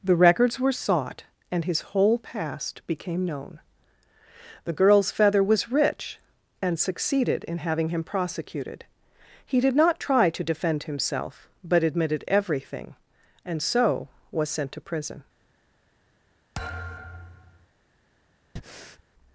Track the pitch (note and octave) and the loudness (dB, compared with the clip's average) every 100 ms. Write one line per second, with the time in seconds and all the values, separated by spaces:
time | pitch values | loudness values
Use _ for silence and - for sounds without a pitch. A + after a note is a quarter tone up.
0 | F#3+ E3+ F3 F3 A#3+ B3 C4 B3+ - E3+ | 2 6 6 6 2 2 -2 0 0 0
1 | B2+ - - _ _ F3 E3+ D#3+ - G3 | -2 -12 -20 _ _ -4 -2 -4 -2 2
2 | G3+ A#3+ - A#3 D#3 C#3+ - - - D3+ | 2 2 -4 -8 -6 -6 -10 -12 -8 -6
3 | - F3 F3+ C#3+ - D3 _ _ _ _ | -4 -2 -2 -4 -8 -16 _ _ _ _
4 | _ _ _ - - - - D#3+ F#3+ G3+ | _ _ _ -20 -20 -12 -8 2 6 6
5 | G3 - G#3 G3 G3 A3 - C4+ B3 - | 4 2 4 4 2 2 2 0 0 -2
6 | - - _ _ _ _ F#3 E3+ - F3+ | -14 -16 _ _ _ _ -2 0 -2 -4
7 | - C#4 G#3+ C3+ - E3 E3 D#3+ D#3+ E3 | -2 0 2 0 -4 -6 -2 0 0 -2
8 | E3 G3 F3+ - - D3 - - - _ | -2 -4 -2 -6 -8 -8 -8 -12 -18 _
9 | _ _ - - _ B3 C4 C4 E4 D#4+ | _ _ -20 -20 _ 2 2 4 2 2
10 | - C4 F#3 - E3 D#3+ E3 D3+ - C#3+ | 0 4 4 2 -4 -2 0 -2 -4 -6
11 | - C3+ - - - _ E3 F3 D#3+ D3+ | -4 -4 -6 -12 -20 _ 0 2 2 0
12 | D#3 D3+ - G3+ G3+ C#3 - - - - | 0 -2 0 0 2 -4 -4 -10 -10 -18
13 | _ _ _ _ F3+ D#3+ - A#3+ A3+ C3+ | _ _ _ _ -8 -4 0 2 2 0
14 | - _ _ D#3+ D3+ - C#3 - - D#3+ | -6 _ _ -4 -2 -2 -6 -8 -6 -6
15 | D3 - - _ _ _ _ _ _ _ | -6 -12 -16 _ _ _ _ _ _ _
16 | _ _ _ _ _ - - - E2+ - | _ _ _ _ _ -10 -10 -10 -10 -12
17 | - - - - - _ _ _ _ _ | -14 -16 -18 -20 -20 _ _ _ _ _
18 | _ _ _ _ _ - - - - - | _ _ _ _ _ -18 -16 -20 -20 -20
19 | _ _ _ | _ _ _